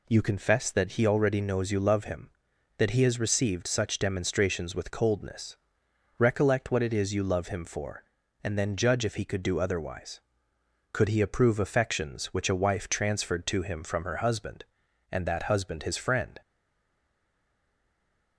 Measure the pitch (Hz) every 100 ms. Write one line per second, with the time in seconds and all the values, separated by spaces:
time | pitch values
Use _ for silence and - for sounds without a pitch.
0 | _ 110 - 98 - 113 - - 92 -
1 | 107 107 104 101 101 95 95 98 101 107
2 | - 78 - _ _ _ _ - 110 123
3 | 127 120 113 - 120 90 - - - -
4 | 98 95 87 - 95 - 85 92 - -
5 | 113 101 - - - - _ _ _ _
6 | _ _ 120 - 143 131 - 123 117 110
7 | 98 101 98 90 87 98 82 82 69 -
8 | _ _ _ _ 107 101 101 95 117 127
9 | 107 - 98 98 92 82 92 87 69 62
10 | - - _ _ _ _ _ _ _ -
11 | 107 107 98 - 123 107 95 120 110 -
12 | 78 62 - 92 - 92 98 95 - -
13 | 104 104 - 87 - 101 90 80 - 85
14 | 85 80 117 110 73 - - _ _ _
15 | _ 95 87 85 - 107 92 80 85 85
16 | - 127 78 - _ _ _ _ _ _
17 | _ _ _ _ _ _ _ _ _ _
18 | _ _ _